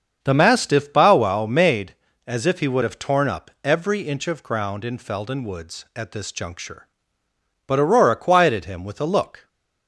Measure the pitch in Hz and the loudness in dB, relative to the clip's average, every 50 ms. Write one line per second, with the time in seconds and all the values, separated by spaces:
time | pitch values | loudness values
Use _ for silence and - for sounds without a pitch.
0 | _ _ _ _ _ 139 135 143 165 214 254 233 - - 147 143 - - _ 147 | _ _ _ _ _ 0 2 4 6 4 4 2 0 0 0 0 0 2 _ 4
1 | 160 202 202 139 110 95 95 107 110 110 120 156 185 175 127 104 98 90 _ _ | 6 6 6 4 4 0 0 -2 -4 -2 0 2 2 2 2 -2 -6 -10 _ _
2 | _ _ _ _ _ - 120 120 110 175 180 180 156 139 127 131 120 107 - _ | _ _ _ _ _ -10 -8 -4 -2 -2 -2 -2 -4 -2 -2 -2 -2 -2 -6 _
3 | - - 139 139 143 131 95 82 _ - _ _ - 135 156 170 170 202 208 208 | -4 -2 0 0 0 -2 -4 -6 _ -18 _ _ -2 -2 -2 -2 -2 -6 -6 -6
4 | - 151 143 139 - 175 165 131 _ - 117 110 104 101 101 104 101 120 123 110 | -6 -8 -8 -6 -6 -8 -8 -8 _ -6 -6 -4 -4 -6 -8 -8 -8 -10 -10 -10
5 | - - 104 98 107 110 131 139 127 104 92 85 82 80 - - - _ _ 117 | -8 -8 -8 -8 -6 -8 -8 -8 -8 -8 -10 -10 -12 -14 -16 -18 -18 _ _ -12
6 | 113 - - 110 98 - - - 104 85 87 - - - 85 - _ _ _ _ | -12 -10 -10 -10 -10 -10 -10 -10 -10 -10 -10 -14 -14 -16 -16 -18 _ _ _ _
7 | _ _ _ _ _ _ _ _ _ _ _ _ _ - 135 135 147 156 214 247 | _ _ _ _ _ _ _ _ _ _ _ _ _ -2 0 0 2 4 6 6
8 | 196 123 110 - - - 180 180 175 156 117 98 87 - 95 87 87 101 104 - | 6 4 4 0 0 2 4 4 4 4 2 -2 -6 -10 -12 -12 -12 -12 -8 -8
9 | 147 160 196 180 - - - - _ _ _ _ _ _ _ _ _ | -6 -2 -2 -2 -2 -4 -12 -20 _ _ _ _ _ _ _ _ _